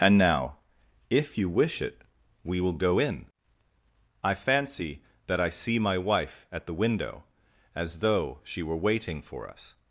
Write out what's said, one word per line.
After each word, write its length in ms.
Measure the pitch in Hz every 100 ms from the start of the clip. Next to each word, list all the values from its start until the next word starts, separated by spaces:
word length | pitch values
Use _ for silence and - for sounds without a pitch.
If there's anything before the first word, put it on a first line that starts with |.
"And 160 | 95 101
now, 400 | 90 73 64 - _ _ _ _ _
if 260 | 123 - -
you 100 | 90
wish 320 | 92 156 -
it, 220 | 67 - - _ _ _
we 160 | 82 90
will 140 | 90
go 240 | 85 92 92
in. 300 | 143 85 - _ _ _ _ _ _ _ _ _
I 100 | 92
fancy 720 | 95 - 139 139 - 82 69 _ _ -
that 120 | 90
I 100 | 87
see 280 | - - 117
my 220 | 104 92
wife 480 | 92 101 76 - -
at 140 | 87
the 80 | -
window, 520 | 82 113 107 67 - - _ _ _ _
as 240 | 78 85 82
though 400 | 110 101 73 64
she 200 | - -
were 240 | 80 82 101
waiting 340 | 113 - 76
for 260 | - 64 50
us." 280 | - - _ _